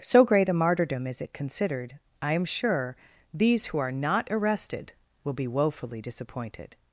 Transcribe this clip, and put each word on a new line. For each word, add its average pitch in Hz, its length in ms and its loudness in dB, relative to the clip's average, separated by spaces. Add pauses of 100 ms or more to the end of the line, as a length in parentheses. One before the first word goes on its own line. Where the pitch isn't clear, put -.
So 254 200 8
great 196 260 4
a 185 40 0
martyrdom 165 520 0
is 127 160 -6
it - 100 -8
considered, 139 680 -6 (220)
I 147 100 -2
am 175 140 0
sure 143 500 -2 (380)
these 226 320 4
who - 120 -2
are 131 140 -2
not 147 380 -2
arrested 208 640 -2 (320)
will 143 80 -2
be 131 120 -2
woefully 127 540 -2
disappointed. 113 800 -10 (160)